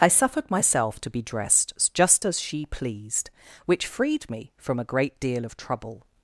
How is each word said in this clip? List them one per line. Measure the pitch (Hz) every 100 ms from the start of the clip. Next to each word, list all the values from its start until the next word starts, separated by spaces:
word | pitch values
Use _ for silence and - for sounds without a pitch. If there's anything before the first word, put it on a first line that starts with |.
I | 175
suffered | - 262 311 -
myself | - - 135 110 -
to | -
be | 117
dressed | 110 113 98 - - - -
just | - 180 -
as | 208 165
she | - 151 147
pleased, | - 127 104 107 - - _ - - -
which | 175 -
freed | - 277 302 -
me | 113 - _
from | - 123
a | 117
great | 131 139 _
deal | 131 123
of | 113 -
trouble. | - 123 110 113 _ _